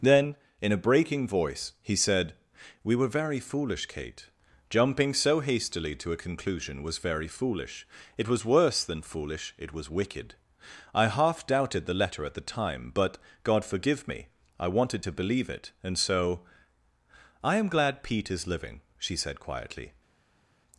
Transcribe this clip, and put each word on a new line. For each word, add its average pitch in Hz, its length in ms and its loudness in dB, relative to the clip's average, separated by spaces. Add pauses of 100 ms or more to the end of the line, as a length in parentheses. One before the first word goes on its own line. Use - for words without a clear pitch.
Then, 143 340 8 (260)
in 104 100 2
a 92 120 2
breaking 139 440 4
voice, 82 460 -2 (100)
he 104 120 0
said, 92 380 2 (500)
"We 110 120 2
were 127 120 2
very 147 320 -2
foolish 135 460 -4
Kate - 400 -14 (460)
jumping 135 420 4
so 151 280 4
hastily 95 540 -2
to 85 180 -4
a 82 100 -6
conclusion 82 580 -6
was 80 160 -6
very 80 300 -2
foolish 92 580 -6 (320)
it - 100 -2
was 117 160 2
worse 139 400 4
than 80 200 -6
foolish, 78 560 -8
it 78 140 -10
was 78 180 -8
wicked. 80 420 -4 (600)
I 110 100 6
half 151 400 2
doubted 131 400 0
the 90 80 -2
letter 92 320 0
at 71 80 -8
the - 160 -10
time, 71 460 -6
but, 95 240 2 (240)
God 107 200 4
forgive 135 440 -2
me, - 220 -10 (300)
I 90 100 -2
wanted 113 340 0
to 85 180 -6
believe 104 300 0
it, - 240 -12 (100)
and 92 160 -4
so" 90 440 2 (1000)
"I 170 140 2
am 214 100 2
glad 147 360 2
Pete 107 280 -2
is 87 160 -2
living," 76 340 -4 (160)
she - 200 -4
said 71 240 -6
quietly. - 540 -10 (840)